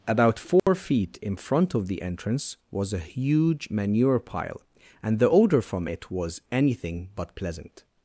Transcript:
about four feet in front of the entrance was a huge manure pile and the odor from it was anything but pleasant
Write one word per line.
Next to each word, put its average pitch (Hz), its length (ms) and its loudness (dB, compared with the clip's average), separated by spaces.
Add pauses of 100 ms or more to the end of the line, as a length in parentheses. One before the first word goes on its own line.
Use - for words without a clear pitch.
about 117 320 4
four 185 340 2
feet 127 480 -2
in 98 140 -4
front 165 400 0
of 101 120 0
the 95 140 -4
entrance 92 560 -4 (140)
was 98 200 -4
a 95 80 -2
huge 151 680 0
manure 107 500 2
pile 82 420 -8 (420)
and 110 160 0
the 120 100 6
odor 175 340 6
from 87 280 -6
it 85 240 -10
was 87 300 -6 (100)
anything 117 640 -2
but - 180 -8
pleasant 85 520 -10 (200)